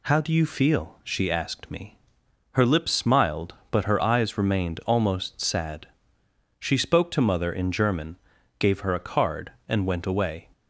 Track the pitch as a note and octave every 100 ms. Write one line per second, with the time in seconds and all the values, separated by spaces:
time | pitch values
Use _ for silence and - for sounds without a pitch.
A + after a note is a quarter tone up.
0 | - D3+ D#3 D#3+ D#3 - C3+ C#3 D2+ -
1 | - - F#2 E2 - - - D#2+ G2+ _
2 | _ _ _ _ _ - B2 D#3 E3 -
3 | A#2 C3 F2+ D2+ E2+ - _ G#2+ G2 G#2
4 | A2 A#2+ A2 - G2 G2 F2 D#2+ - A#2+
5 | G#2+ F#2 - - - F2 D#2+ D2+ - _
6 | _ _ _ _ _ _ - C3+ - E3+
7 | F3 - A2+ F2 F2 - F#2 F2 G#2+ F2
8 | D#2 F2 _ _ _ _ G2+ G2 G2 F2+
9 | - - G2 D#2 - _ - A2 F#2+ F2+
10 | F#2+ F#2+ F2+ D#2+ - _